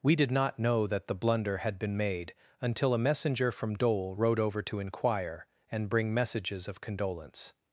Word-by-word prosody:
"We 150 +5 +7
did 145 -5 +3
not 135 0 +2
know 115 -2 +3
that 100 -1 -2
the - - -1
blunder 105 0 +1
had 100 +1 -3
been 100 0 -3
made 95 -5 -2 0.3
until 125 +2 +2
a - - +3
messenger 130 0 +3
from 110 0 -4
Dole 100 -4 +1
rode 115 +3 +3
over 105 -1 +1
to 105 - -4
inquire 95 -1 -2 0.2
and 110 -2 -3
bring 110 0 +2
messages 110 -6 0
of 100 -2 -9
condolence. 95 -7 -4
110 Hz, 185 wpm, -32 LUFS, 100-120 Hz, 0.3 s, We